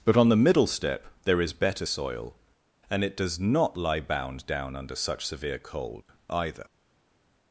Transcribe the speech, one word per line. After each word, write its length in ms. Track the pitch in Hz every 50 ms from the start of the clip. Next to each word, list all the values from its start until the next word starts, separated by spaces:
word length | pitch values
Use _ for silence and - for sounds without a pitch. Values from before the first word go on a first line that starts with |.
| _
But 140 | 113 104
on 120 | 120 117 117
the 60 | 113
middle 320 | 107 123 165 185 160 117
step 380 | - - - - 71 65 - - - _ _ _
there 160 | 98 92 87
is 120 | 85 80 -
better 320 | - 95 98 95 -
soil, 540 | - - - - 69 65 60 57 57 60 - _ _ _ _ _ _ _ _ _ _ _
and 120 | 98 98 101
it 140 | 98 98
does 220 | - 95 90 80 85
not 360 | 95 104 127 160 156 - -
lie 240 | 87 85 80 78 80
bound 460 | 69 - 80 69 65 65 65 65 -
down 300 | - 76 69 67 67 65
under 200 | 67 67 65 65
such 320 | - - - 69 - -
severe 340 | - 80 69 76 71 65 64
cold, 440 | - - - 76 64 57 53 52 _ _ _ _ _ -
either. 380 | 82 87 85 80 - - - - _ _ _ _ _ _ _ _ _ _ _ _ _ _ _ _